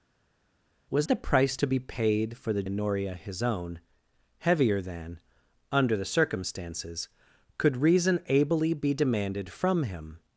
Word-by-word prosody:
Was 150 +2 +1
the - - +4
price 130 -1 +2
to 145 +3 0
be 130 0 +1
paid 110 -2 -1
for 110 - -3
the 100 -2 -1
Honoria 100 -1 -2
his 95 +3 -9
own, 90 -8 -3 0.6
heavier 135 - +3
than, 85 -2 -10 0.5
under 130 -5 +3
the 95 -2 -3
circumstances, 85 - -2 0.5
could 150 -5 +3
reason 175 +5 +4
ably 155 +4 +3
be 145 -2 0
demanded 100 -9 -1
from 185 - 0
him 80 -6 -10
110 Hz, 135 wpm, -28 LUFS, 95-145 Hz, 0.6 s, the